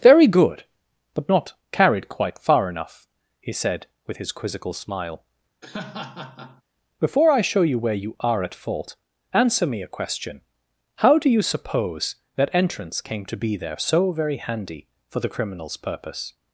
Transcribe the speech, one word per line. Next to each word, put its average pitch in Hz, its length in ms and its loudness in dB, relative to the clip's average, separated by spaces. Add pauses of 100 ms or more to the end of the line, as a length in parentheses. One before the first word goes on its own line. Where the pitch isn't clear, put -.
"Very 302 240 10
good, 175 380 4 (500)
but - 160 -4
not 185 240 0 (180)
carried 131 380 4
quite - 300 -6
far 123 280 2
enough," 85 400 -10 (320)
he 117 140 -10
said 92 320 -4 (220)
with 107 100 -10
his - 160 -10
quizzical 101 400 -8
smile. 87 540 -10 (1700)
"Before 294 300 2
I 262 120 4
show - 200 0
you 143 160 2
where 113 160 -2
you 104 260 -6
are 113 240 0
at 90 120 -8
fault, - 400 -8 (360)
answer 226 360 0
me 110 160 -6
a - 120 -14
question. - 460 -8 (540)
How 294 240 6
do 277 100 2
you 226 140 4
suppose - 720 -4 (200)
that 139 160 2
entrance 180 480 -2
came 104 280 -8
to 104 100 -8
be 107 200 -2
there 80 200 -8
so 185 340 0
very 151 260 -4
handy 98 500 -8 (200)
for - 120 -6
the 107 100 -2
criminal's 92 480 -6
purpose?" - 560 -10 (200)